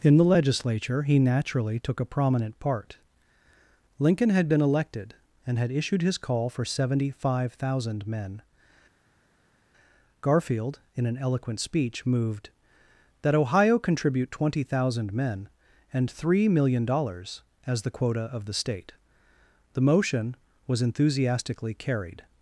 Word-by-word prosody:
In 150 -1 +9
the 170 - +8
Legislature 135 - +2
he 145 -1 +5
naturally 125 -3 +1
took 125 +2 -5
a 125 - -1
prominent 125 -6 0
part. 130 -8 -4 1.0
Lincoln 185 +11 +4
had 185 -5 +3
been 155 -1 +5
elected 140 -7 0 0.3
and 125 -2 -2
had 120 0 -1
issued 155 +7 -1
his 185 +1 +1
call 120 -5 -2
for 125 -1 -5
seventy 140 +3 0
five 125 -2 -2
thousand 120 -6 -4
men. 105 -2 -7 1.8
Garfield, 140 -4 0 0.2
in 125 -2 -1
an 120 +1 -2
eloquent 125 -4 -3
speech, 130 -9 -2
moved, 115 -4 -1 0.7
"That 145 0 +3
Ohio 200 - +5
contribute 150 - 0
twenty 150 -2 -1
thousand 130 -5 -1
men, 110 -5 -4 0.4
and 125 -2 0
three 185 +7 +2
million 135 - +3
dollars, 105 - -3 0.2
as 125 -3 -2
the 130 - -5
quota 115 -3 -2
of 115 -4 -8
the 105 - -8
State." 85 - -4 0.8
The 130 - -2
motion 130 - +3 0.3
was 125 -2 0
enthusiastically 125 -3 0
carried. 105 -8 -6
130 Hz, 135 wpm, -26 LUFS, 115-145 Hz, 1.8 s, In